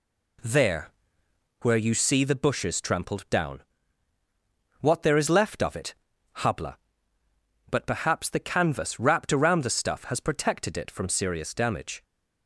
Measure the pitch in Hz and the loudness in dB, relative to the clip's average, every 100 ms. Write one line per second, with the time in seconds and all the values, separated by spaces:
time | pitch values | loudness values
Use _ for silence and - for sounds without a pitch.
0 | _ _ _ _ 113 143 113 80 - _ | _ _ _ _ 0 2 4 0 -8 _
1 | _ _ _ _ _ _ 123 113 110 113 | _ _ _ _ _ _ 2 2 2 0
2 | - 135 135 139 147 - 92 - - 92 | 2 2 2 2 0 0 -4 -4 -2 -2
3 | - 101 - 101 76 69 _ _ _ _ | -2 -8 -2 -2 -2 -8 _ _ _ _
4 | _ _ _ _ _ _ _ _ 139 160 | _ _ _ _ _ _ _ _ 2 4
5 | 160 151 147 180 214 - 82 80 - - | 4 4 4 2 2 -2 -4 -2 -12 -14
6 | _ _ _ - 123 104 73 - _ _ | _ _ _ -2 -2 0 -8 -10 _ _
7 | _ _ _ _ _ _ _ 123 - 120 | _ _ _ _ _ _ _ -4 -2 -2
8 | 160 160 - 151 - 180 170 127 - - | 0 -2 -2 -6 -2 0 2 0 -6 0
9 | 120 160 - 143 156 175 120 - - - | 2 2 0 2 4 2 0 -2 -2 -6
10 | - 127 - 147 - - - 85 - - | -6 -4 -4 -2 -2 -2 -6 -8 -10 -6
11 | 92 - 95 82 78 - 120 82 - - | -4 -2 -2 -2 -6 -2 -2 -2 -8 -14
12 | _ _ _ _ | _ _ _ _